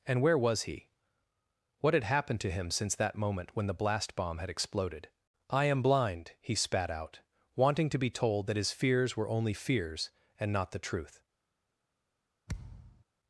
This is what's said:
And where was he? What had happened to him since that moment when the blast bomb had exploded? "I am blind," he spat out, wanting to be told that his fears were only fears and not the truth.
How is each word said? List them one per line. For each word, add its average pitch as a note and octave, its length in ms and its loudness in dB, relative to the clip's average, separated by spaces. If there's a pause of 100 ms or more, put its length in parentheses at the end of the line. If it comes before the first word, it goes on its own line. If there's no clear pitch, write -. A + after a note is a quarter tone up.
And B2 160 2
where D#3+ 160 4
was A#2 260 2
he? - 260 -10 (880)
What D3+ 140 4
had D3+ 100 4
happened B2 380 0
to G2 100 -2
him F2 200 -2
since - 240 -2
that G#2 200 0
moment G2+ 400 -2
when G2+ 120 0
the G2 60 -2
blast G#2 420 -2
bomb E2+ 240 -4
had F2+ 100 -6
exploded? F2+ 600 -4 (420)
"I C#3 140 2
am C#3 180 2
blind," A#2+ 480 2 (100)
he A2 140 -2
spat F#2 340 0
out, D#2+ 300 -8 (360)
wanting C#3+ 340 2
to C3+ 100 0
be B2+ 100 2
told G#2 380 0
that G#2+ 100 0
his G#2 160 0
fears B2+ 460 2
were G#2+ 100 -2
only A2+ 240 0
fears F2 580 -2 (300)
and G#2 140 0
not F#2+ 180 0
the G2 80 -6
truth. - 420 -6 (2000)